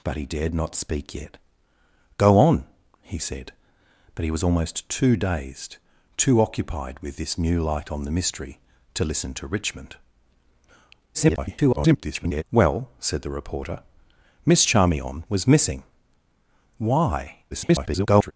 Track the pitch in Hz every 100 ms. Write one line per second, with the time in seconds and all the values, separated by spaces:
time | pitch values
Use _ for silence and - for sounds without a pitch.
0 | - 73 71 76 80 80 82 - - 73
1 | - - 71 - _ _ _ _ _ _
2 | _ - 101 98 156 95 - _ _ _
3 | - 82 - 67 64 _ _ _ _ _
4 | _ - 82 80 87 85 82 - _ -
5 | 131 110 95 82 67 - - - _ _
6 | _ - - 117 110 - - 78 65 65
7 | 73 71 80 - 82 85 78 76 - 76
8 | 71 85 87 - 67 - _ _ _ -
9 | 78 71 67 65 71 101 - - 67 -
10 | _ _ _ _ _ _ _ _ _ _
11 | _ - 156 - 65 - 143 - 160 151
12 | 78 - - 73 - 113 85 80 131 _
13 | - - 73 71 - 71 69 - _ _
14 | _ _ _ _ - 170 - 107 90 76
15 | 65 73 - 101 - 151 - 67 - _
16 | _ _ _ _ _ _ _ _ 110 139
17 | 160 76 - - _ - - 160 67 73
18 | 101 101 -